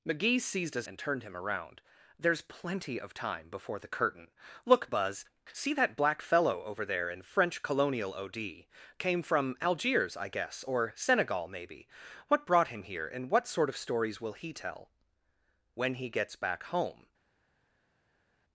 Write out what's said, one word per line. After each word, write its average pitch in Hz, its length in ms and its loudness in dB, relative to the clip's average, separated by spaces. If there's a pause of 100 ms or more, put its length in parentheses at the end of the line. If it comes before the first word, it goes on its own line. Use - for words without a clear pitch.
McGee 202 340 2
seized 180 320 -2
his 120 140 -2
and 98 100 -12
turned 131 280 -4
him 95 120 -12
around. 90 460 -4 (380)
"There's 165 220 2
plenty 170 580 -6
of 101 140 -12
time 85 360 -6
before 101 300 -6
the - 80 -14
curtain. 92 420 0 (340)
Look, 247 260 6
Buzz. 101 340 0 (280)
See - 220 -4
that 254 220 2
black 147 260 2
fellow 139 400 4
over 104 240 -6
there 90 240 0
in 90 120 -8
French - 420 0
Colonial 135 500 2
O 98 140 -4
D? 95 400 -8 (320)
Came 175 240 0
from 139 360 2
Algiers, 170 560 2
I 98 120 -6
guess, 95 340 -4
or 120 320 0
Senegal, 113 540 2
maybe. 87 400 -12 (400)
What - 180 2
brought 175 220 6
him 107 160 -10
here, 85 240 -4
and 127 200 -6
what 208 200 4
sort 156 200 2
of 131 80 -6
stories 113 440 0
will 110 140 -4
he 165 200 -10
tell... - 380 -10 (840)
when 127 220 0
he 127 140 -6
gets - 260 0
back 90 260 -2
home? 90 460 -2 (1500)